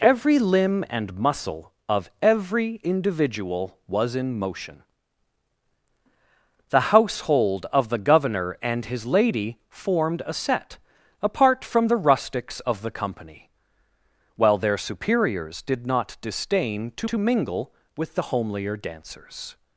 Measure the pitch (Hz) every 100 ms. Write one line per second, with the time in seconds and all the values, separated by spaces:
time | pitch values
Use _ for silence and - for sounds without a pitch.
0 | 233 247 294 294 202 185 190 196 - 120
1 | 101 92 131 143 - 80 - _ - 104
2 | - _ 214 220 180 226 226 226 170 190
3 | 190 160 143 107 92 90 95 _ - 101
4 | 120 127 131 117 95 87 - 73 _ _
5 | _ _ _ _ _ _ _ _ _ _
6 | _ _ _ _ _ _ _ 135 - 214
7 | 220 - - 143 104 95 - 139 113 113
8 | 101 156 139 101 90 - 120 120 110 120
9 | 113 175 240 127 107 120 _ - - 180
10 | 160 165 - 160 - 254 - - _ _
11 | _ _ 208 - 262 262 - 233 226 233
12 | 151 135 - 123 - - - 104 110 -
13 | 98 92 80 76 _ _ _ _ _ _
14 | _ _ _ - 110 104 104 101 - 98
15 | - 240 185 95 80 - - 127 123 127
16 | 110 - 113 - - 196 127 104 113 -
17 | 226 226 208 247 135 90 131 _ _ -
18 | 160 - - 123 110 101 101 104 90 80
19 | - - - - - - _